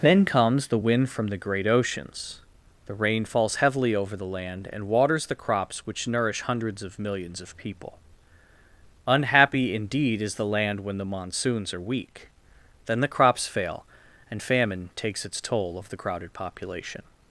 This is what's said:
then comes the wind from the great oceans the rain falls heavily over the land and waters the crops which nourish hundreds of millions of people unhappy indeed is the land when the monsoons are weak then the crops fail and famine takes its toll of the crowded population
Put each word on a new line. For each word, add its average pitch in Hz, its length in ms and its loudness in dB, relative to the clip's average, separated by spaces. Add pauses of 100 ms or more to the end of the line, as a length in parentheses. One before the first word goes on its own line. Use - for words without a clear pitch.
then 185 240 8
comes 131 420 4
the 113 120 2
wind 117 320 4
from 110 180 -4
the 101 80 -2
great 98 320 -2
oceans - 680 0 (500)
the 107 60 -8
rain 107 320 2
falls 110 300 0
heavily 131 380 2
over 101 220 -2
the 95 80 -8
land 92 480 -8
and 101 160 -8
waters 139 380 4
the - 100 -4
crops - 480 -2
which - 240 -6
nourish 117 340 0
hundreds 113 400 -4
of 95 160 -12
millions 92 440 -6
of - 160 -16
people - 400 -12 (1080)
unhappy 135 720 4
indeed 110 460 0
is 104 140 -4
the 107 100 -2
land 104 340 0
when 98 180 -6
the 98 80 -4
monsoons 98 680 -4
are 90 80 -8
weak 113 480 -8 (560)
then 117 160 0
the 139 80 0
crops - 360 4
fail - 380 -4 (480)
and 107 100 -6
famine 101 560 0
takes - 300 -6
its - 160 -10
toll 90 380 -2
of - 100 -12
the 95 80 -8
crowded 87 380 -8
population 90 680 -8 (300)